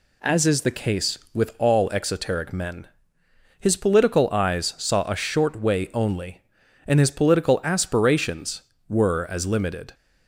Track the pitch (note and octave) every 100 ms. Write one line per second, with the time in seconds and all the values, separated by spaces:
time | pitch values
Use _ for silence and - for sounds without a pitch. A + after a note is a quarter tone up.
0 | _ _ - E3 D#3 D3 B2+ - - G2+
1 | - - _ A2 A2 - A#2 A2+ F#2+ G2+
2 | - F#2 - F2 E2 F2+ F2 F2 E2+ _
3 | _ _ _ _ _ _ G3 F#3+ G3+ G3+
4 | A3+ D#3+ C3 G#2 F#2+ F2 - - - G#2
5 | F#2 F#2+ - D#3 D3+ A2 G#2+ F#2+ F#2+ A#2
6 | A2 F2+ F2 - _ _ _ _ - C#3+
7 | C#3 - D3 E3 D#3 B2+ D3+ F3+ - A#2+
8 | A#2 D3 - E2 - - _ _ _ A2
9 | G#2 E2 E2+ F#2 F#2 G#2+ F2+ E2+ - _
10 | _ _